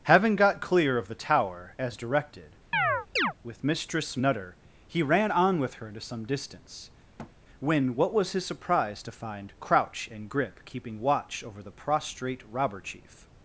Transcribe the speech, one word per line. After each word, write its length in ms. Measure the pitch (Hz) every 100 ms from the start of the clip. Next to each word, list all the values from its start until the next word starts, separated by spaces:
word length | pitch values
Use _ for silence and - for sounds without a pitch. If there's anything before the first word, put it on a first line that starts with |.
Having 300 | - 180 220
got 260 | 202 202 -
clear 360 | - 180 147 123
of 100 | 104
the 80 |
tower, 600 | 113 - 151 101 90 90 -
as 200 | 127 107
directed, 580 | 120 143 143 90 78 - - 880 719 508 392 466 311 -
with 180 | 117 110
Mistress 540 | 135 156 - 165 151 -
Nutter, 400 | 135 113 92 - - - -
he 160 | 170
ran 260 | 143 175 214
on 300 | 175 185 175
with 140 | 127
her 180 | - 110
to 80 | 107
some 260 | - 117 110
distance, 640 | 139 - 90 - - - - - - - - - -
when 360 | 135 156 131 123
what 180 | 147
was 200 | 214 180
his 120 | 190
surprise 580 | - 156 - 175 107 104
to 80 | -
find 460 | - 113 104 101 -
Crouch 520 | - 160 110 - -
and 180 | 110 104
Grip 300 | 139 117 - -
keeping 340 | 127 120 107
watch 420 | 123 139 - -
over 200 | 127 101
the 100 | 98
prostrate 720 | - - 151 - - 127 127
robber 380 | 107 117 135 98
chief. 480 | - - - - - -